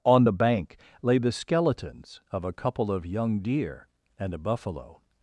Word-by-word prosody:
On 125 0 +9
the 115 - +7
bank 110 -3 +2 0.2
lay 125 +1 +5
the 120 -2 +1
skeletons 155 - -1
of 95 -2 -4
a 90 - -4
couple 120 +2 -2
of 95 -3 -2
young 105 +3 -1
deer 130 - -3 0.3
and 95 -2 -5
a - - -6
buffalo. 75 - -5
115 Hz, 170 wpm, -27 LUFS, 95-125 Hz, 0.3 s, On